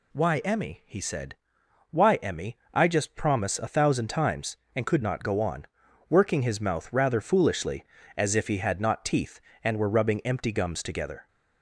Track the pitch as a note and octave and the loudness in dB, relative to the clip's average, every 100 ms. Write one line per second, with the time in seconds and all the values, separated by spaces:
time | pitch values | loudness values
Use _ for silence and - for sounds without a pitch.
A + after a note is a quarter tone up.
0 | _ C#3 E3+ D#3 - A3 E2+ E2+ _ G#2 | _ 0 0 2 0 -2 -4 -10 _ -8
1 | - D#2 C#2 - _ _ _ _ _ D#3 | -6 -6 -8 -14 _ _ _ _ _ 2
2 | G3 F3+ G2+ E2 F2+ - _ - F3 D#3+ | 4 4 -4 -6 -8 -10 _ 2 4 2
3 | - - D#3 C3+ G2 - A#2+ D#3 D3 B2+ | -2 -4 0 2 0 -4 -2 2 2 2
4 | A2 - C#3+ D2 - - _ C3+ A#2 D#3 | -2 0 0 -2 -8 -12 _ -6 0 0
5 | G#2 E2 G#2+ G2+ G#2+ C2 - _ _ _ | 0 -2 -2 0 0 -4 -14 _ _ _
6 | _ E3+ G3 D#3+ B2 G#2 G#2 E2 - B2 | _ 4 4 0 0 0 -2 -2 -2 0
7 | C3+ A#2 - F#3+ D#3 - - C#2 _ - | 2 0 2 4 4 2 -4 -6 _ -20
8 | - - G2+ G#2+ - G2 G#2 F2+ A2 - | -14 -2 0 0 0 -2 0 0 -2 -2
9 | - C#3+ D#2 - _ - A2+ A2 G#2 A2 | -2 -2 -2 -12 _ -6 -4 0 2 2
10 | A2 G#2 - B2+ A#2 G#2+ F2+ D#2+ - E2 | 2 0 -2 -2 -2 -2 -2 -4 -6 -6
11 | C#2+ C#2+ - _ _ _ | -6 -10 -16 _ _ _